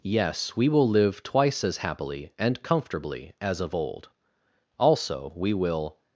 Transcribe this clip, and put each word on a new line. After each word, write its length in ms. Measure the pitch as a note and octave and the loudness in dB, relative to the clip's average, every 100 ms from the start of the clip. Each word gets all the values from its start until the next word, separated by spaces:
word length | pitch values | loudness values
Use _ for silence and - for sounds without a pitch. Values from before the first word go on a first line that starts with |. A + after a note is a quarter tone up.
Yes, 520 | F#2+ G#2+ F2 - - | 0 0 0 -2 -6
we 120 | - C3 | 0 2
will 220 | D3+ B2+ | 4 4
live 320 | G#2+ G#2 F#2+ | 6 4 0
twice 420 | - C3 C#3+ - | -2 2 2 0
as 140 | G2+ - | -4 -2
happily 540 | F2+ D2+ C#2 C#2+ C#2+ - | -6 -4 -6 -8 -12 -2
and 240 | A2 B2+ | -2 -2
comfortably 720 | - E3 - D#2+ D2+ C2 D2 - | 0 -2 0 -8 -6 -8 -12 -6
as 220 | G2+ F2+ | -4 -4
of 140 | E2+ | -2
old. 340 | E2+ C#2+ - - _ _ _ _ _ _ - | -2 -4 -6 -16 _ _ _ _ _ _ 2
Also, 540 | C3+ D#3 - C2+ C#2 | 4 4 0 -6 -8
we 180 | E2+ G2 | -2 0
will 480 | G2+ F2 E2 D2+ - _ | 2 0 0 -4 -10 _